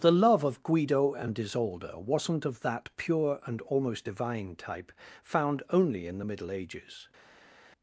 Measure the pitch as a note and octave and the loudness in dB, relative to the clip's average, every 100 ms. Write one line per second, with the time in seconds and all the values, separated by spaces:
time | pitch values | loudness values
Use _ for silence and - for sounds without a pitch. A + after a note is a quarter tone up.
0 | E3+ F3 A3+ G3+ C#3+ B2 - E3 C#3+ C#3 | 6 8 6 6 2 -2 2 2 4 4
1 | C#3 - A#2 A2 G#2 B2 A2+ F2 D#2 E2 | 4 0 -6 -4 -4 -2 -2 -4 -10 -10
2 | G2+ D3 - D#3+ D3 A#2 C3 A#2 - - | -2 0 0 -2 -2 -4 -4 -4 -10 -10
3 | - D#3+ D3 C#3 - A#2 - C#3 C3+ G#2+ | -2 0 0 -2 -6 -8 -2 0 0 -4
4 | - F#2+ A#2+ A#2 F#2+ E2 - F2 - _ | -8 -4 -4 -4 -8 -12 -10 -10 -12 _
5 | - - - E3+ D3 C#3+ - F3+ F3+ G2+ | -20 -20 -2 0 0 -2 2 2 4 0
6 | E2+ F#2+ G#2 G2+ F2+ G2 F2+ F2+ - - | -6 -6 -6 -6 -6 -6 -8 -12 -16 -20
7 | - - - - - - - _ | -20 -20 -20 -20 -20 -20 -20 _